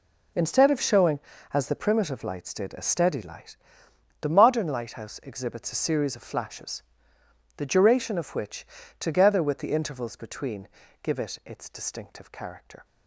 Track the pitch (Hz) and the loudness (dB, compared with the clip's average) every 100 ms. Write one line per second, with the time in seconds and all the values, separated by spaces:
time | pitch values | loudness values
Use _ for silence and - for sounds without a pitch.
0 | _ _ _ - 165 - 277 277 - 202 | _ _ _ -2 2 4 6 4 2 4
1 | 175 147 - - - 143 131 143 - 220 | 4 2 -6 -20 -4 -2 0 -2 2 2
2 | 165 131 107 92 - - 95 - - - | 0 -4 -6 -8 -10 -8 -6 -4 -4 2
3 | 180 143 85 80 - - _ _ _ _ | 2 2 -8 -16 -18 -20 _ _ _ _
4 | _ _ 151 175 233 240 170 127 117 - | _ _ 2 6 6 6 -2 -4 -6 -10
5 | 107 - 143 - 123 117 - - - 156 | -12 -12 -12 -6 -6 -6 -8 -4 0 0
6 | 147 123 - 135 110 - - - _ _ | 0 -4 -6 -6 -6 -12 -12 -14 _ _
7 | _ _ _ _ _ - 143 185 202 254 | _ _ _ _ _ -8 0 4 6 4
8 | - 185 151 127 104 - - - - _ | 0 -4 -4 -6 -6 -12 -16 -20 -20 _
9 | 165 156 202 196 147 139 - 156 151 127 | -2 4 6 6 0 -2 -2 -2 -2 -6
10 | 117 - 113 - 135 101 98 _ - _ | -8 -8 -14 -6 -6 -6 -12 _ -20 _
11 | - 131 107 - - 110 - - - - | -4 -4 -4 -8 -14 -14 -14 -10 -10 -10
12 | 101 - - - 95 90 _ - _ _ | -12 -18 -20 -12 -12 -12 _ -20 _ _